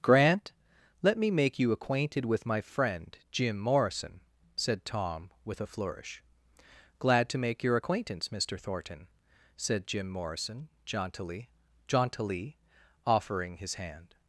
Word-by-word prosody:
"Grant, 145 +10 +8 0.5
let 200 +3 +7
me 215 -1 +2
make 145 -8 +3
you 125 -3 +5
acquainted 135 +4 0
with 115 -1 +1
my 110 -2 0
friend, 105 -5 -2 0.2
Jim 115 -5 0
Morrison," 130 +5 +1 0.3
said 110 -1 0
Tom, 90 -5 -4 0.2
with - - -7
a - - -4
flourish. - - -7 0.7
"Glad 120 -2 +5
to 130 - -1
make 120 -2 -1
your 120 -2 +4
acquaintance, 175 - -1
Mister - - -1
Thornton," - - -8 0.5
said 100 -4 -1
Jim 100 -3 -2
Morrison, 95 - -6 0.2
jauntily 95 +4 -5 0.4
jauntily, 125 -2 0 0.5
offering 90 -3 +1
his 95 -2 -4
hand. 85 -3 -11
115 Hz, 130 wpm, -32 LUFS, 95-135 Hz, 0.7 s, Grant